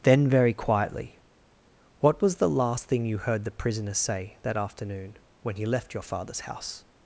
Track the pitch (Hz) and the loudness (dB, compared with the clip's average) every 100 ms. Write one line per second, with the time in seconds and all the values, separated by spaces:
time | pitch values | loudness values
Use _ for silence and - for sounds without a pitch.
0 | - 135 139 131 120 117 - 104 - - | 8 6 6 6 4 2 0 0 0 -4
1 | - - _ _ _ _ _ _ _ _ | -10 -16 _ _ _ _ _ _ _ _
2 | 143 151 202 180 180 139 123 120 - 123 | 2 4 0 2 0 2 0 -2 -2 -2
3 | 117 107 - 110 107 - 120 110 104 98 | 0 -2 -2 -2 -4 -4 -4 -2 -4 -4
4 | - 98 95 - 127 107 101 - 104 98 | -2 -4 -8 -8 -4 -4 -4 -6 -10 -8
5 | 95 104 _ _ 117 98 107 123 - 104 | -10 -16 _ _ -8 -4 -2 -2 -4 -12
6 | - 92 92 - - - - - _ _ | -6 -8 -6 -10 -10 -10 -10 -14 _ _